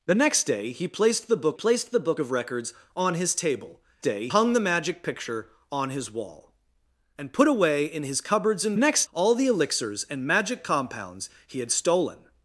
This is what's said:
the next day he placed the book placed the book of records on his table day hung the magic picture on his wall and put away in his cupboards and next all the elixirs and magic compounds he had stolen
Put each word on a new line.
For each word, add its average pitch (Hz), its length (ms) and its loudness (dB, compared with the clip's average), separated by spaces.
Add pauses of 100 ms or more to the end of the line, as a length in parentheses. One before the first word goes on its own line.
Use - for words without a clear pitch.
the 175 80 4
next 294 300 2
day 113 260 -2
he 165 160 -6
placed 226 400 0
the 226 100 2
book 151 220 0
placed 233 380 -2
the 233 100 2
book 160 200 0
of 127 120 -2
records 120 440 -4 (200)
on 180 200 2
his 170 200 -2
table 127 460 -4 (220)
day 113 260 -2
hung 220 260 4
the 240 80 4
magic 175 420 0
picture 117 460 -6 (220)
on 135 180 -2
his 131 220 -6
wall 92 420 -10 (640)
and 139 160 -12
put 285 140 4
away 160 380 2
in 156 180 -6
his 135 180 -4
cupboards 202 460 0
and 208 100 0
next 285 340 2
all 208 240 4
the 269 100 2
elixirs 139 640 0
and 135 160 -6
magic 196 380 0
compounds 110 680 -4 (160)
he 131 140 -8
had 120 100 -6
stolen 170 560 0 (180)